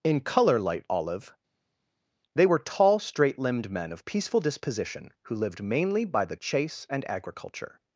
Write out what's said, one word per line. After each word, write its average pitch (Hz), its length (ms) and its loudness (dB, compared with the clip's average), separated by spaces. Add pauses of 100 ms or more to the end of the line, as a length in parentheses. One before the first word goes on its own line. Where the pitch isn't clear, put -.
In 151 180 2
color 160 380 4
light 85 300 -2
olive, 87 460 -4 (1000)
they 170 120 6
were 175 160 4
tall 202 400 4
straight 139 360 0
limbed 123 320 -2
men 87 240 -4
of 85 140 -12
peaceful 208 360 -2
disposition 104 720 -6 (120)
who - 120 -8
lived 104 280 -4
mainly 185 420 -2
by 113 220 0
the 85 100 -10
chase - 540 -4
and 139 180 -4
agriculture." - 720 -12 (140)